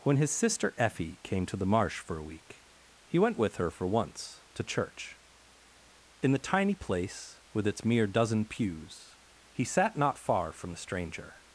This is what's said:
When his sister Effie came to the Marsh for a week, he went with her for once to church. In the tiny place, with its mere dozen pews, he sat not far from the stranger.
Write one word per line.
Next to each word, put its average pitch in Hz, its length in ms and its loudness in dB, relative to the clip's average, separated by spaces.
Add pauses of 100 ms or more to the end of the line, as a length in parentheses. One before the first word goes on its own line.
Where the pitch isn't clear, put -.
When 139 140 6
his 147 140 4
sister - 480 0
Effie 101 420 0
came 92 240 0
to - 100 -6
the 95 120 -2
Marsh 104 320 4
for - 180 -6
a 78 60 -8
week, - 440 -14 (400)
he 165 140 0
went 220 180 4
with 104 200 2
her 87 120 0
for - 160 -4
once - 600 -2 (100)
to - 80 -6
church. - 560 -6 (1040)
In 139 80 4
the 135 80 4
tiny 196 360 2
place, - 680 -4 (120)
with 104 140 0
its - 160 -2
mere 113 240 4
dozen 110 380 2
pews, - 720 -6 (340)
he 127 140 -2
sat 196 320 2
not 147 200 2
far 87 360 0
from 90 200 -10
the 85 60 -10
stranger. 87 680 -8 (100)